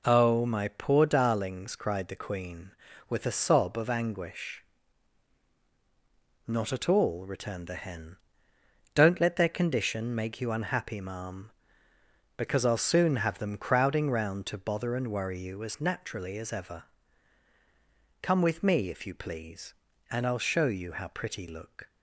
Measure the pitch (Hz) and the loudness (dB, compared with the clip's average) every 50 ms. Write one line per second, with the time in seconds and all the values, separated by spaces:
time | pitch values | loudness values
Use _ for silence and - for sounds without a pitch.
0 | - 123 120 120 120 117 117 117 120 120 113 104 101 104 _ - - - 139 147 | 4 6 6 8 8 6 4 2 2 0 0 0 -2 -4 _ -6 0 2 6 6
1 | 156 147 151 135 127 120 113 104 98 95 95 92 95 95 - - - 107 104 98 | 6 6 4 4 4 4 4 2 0 -4 -6 -8 -10 -12 -12 -4 -4 -2 -2 -2
2 | 95 - 95 - - - 107 95 90 87 87 85 87 95 _ _ - - - - | -4 -6 -8 -12 -6 -6 -6 -6 -6 -8 -12 -12 -14 -16 _ _ -20 -20 -20 -20
3 | - _ 120 113 - 123 - - - - 165 135 98 95 - 117 110 120 120 117 | -8 _ -6 -2 -2 -2 -2 -2 4 6 6 6 6 2 -2 -4 -2 -2 -2 0
4 | 117 113 104 95 87 82 - - - - - - _ _ _ _ _ _ _ _ | 0 -2 -4 -4 -8 -8 -10 -12 -12 -12 -12 -14 _ _ _ _ _ _ _ _
5 | _ _ _ _ _ _ _ _ _ _ _ _ _ _ _ _ _ _ _ _ | _ _ _ _ _ _ _ _ _ _ _ _ _ _ _ _ _ _ _ _
6 | _ _ _ _ _ _ _ _ _ - 113 117 110 - 135 117 - - 185 208 | _ _ _ _ _ _ _ _ _ -2 -2 -2 0 -2 -4 -2 2 2 4 4
7 | 175 101 82 87 95 95 98 - - 107 98 87 87 87 90 87 - - 87 82 | 4 2 0 -4 -8 -8 -10 -8 -6 -8 -6 -6 -8 -8 -8 -10 -8 -10 -10 -12
8 | 80 80 90 _ _ _ _ _ _ _ _ _ _ _ _ _ _ _ _ 147 | -12 -14 -18 _ _ _ _ _ _ _ _ _ _ _ _ _ _ _ _ 8
9 | 147 170 175 - 175 175 175 - 175 165 - - 180 170 139 113 - - - 113 | 8 8 8 6 2 2 4 2 2 2 2 0 0 2 2 0 -2 -2 -4 -4
10 | 113 120 120 113 110 113 110 - 127 117 110 113 107 95 139 120 - - 113 101 | -4 -2 -2 -2 -4 -4 -6 -6 -4 -4 -2 -2 -2 -2 -2 -2 -2 -4 -8 -8
11 | 95 95 92 90 92 92 92 95 95 110 _ _ _ _ _ _ _ _ _ _ | -8 -8 -8 -8 -8 -8 -10 -12 -14 -16 _ _ _ _ _ _ _ _ _ _
12 | _ _ _ _ _ _ _ - 120 - - 135 120 120 117 110 - - - 175 | _ _ _ _ _ _ _ -6 -4 0 0 2 4 4 2 2 2 2 4 4
13 | 175 160 143 117 104 110 98 - 107 104 101 - - - 131 123 131 139 139 156 | 4 4 2 2 0 -2 -2 -2 -6 -6 -6 -6 0 2 4 4 4 4 2 0
14 | 151 143 123 113 107 101 95 98 95 - - 95 - 110 104 107 120 120 120 127 | 0 0 0 0 0 -2 -2 -4 -6 -6 -8 -6 -4 -4 -4 -2 -2 -2 -2 -2
15 | 131 117 104 101 95 95 92 90 92 92 95 101 110 110 - - 147 175 180 - | -2 -2 -2 -2 -2 -2 -4 -6 -6 -8 -8 -8 -8 -8 -6 -2 -2 -2 -2 -4
16 | _ - - 104 92 92 98 107 113 - 117 98 87 - 87 82 - _ _ _ | _ -10 -8 -8 -6 -6 -6 -8 -6 -6 -6 -6 -6 -8 -12 -14 -14 _ _ _
17 | _ _ _ _ _ _ _ _ _ _ _ _ _ _ _ _ _ _ _ _ | _ _ _ _ _ _ _ _ _ _ _ _ _ _ _ _ _ _ _ _
18 | _ _ _ _ - - 185 185 175 170 160 - - 196 185 135 98 90 82 - | _ _ _ _ 0 2 4 4 4 4 2 2 2 4 4 4 2 0 -6 -8
19 | - 101 80 _ - 98 82 80 80 80 - - - - _ _ _ _ _ _ | -8 -10 -10 _ -8 -8 -6 -8 -8 -12 -14 -16 -16 -18 _ _ _ _ _ _
20 | _ _ - 120 123 123 123 117 - - - 170 156 127 104 92 87 87 80 - | _ _ -4 -2 0 0 0 0 -2 0 2 2 2 2 2 -2 -6 -8 -8 -8
21 | 95 82 _ - - 110 - - 92 85 80 80 - _ _ - - _ _ _ | -10 -10 _ -8 -6 -6 -6 -8 -10 -10 -10 -12 -14 _ _ -20 -20 _ _ _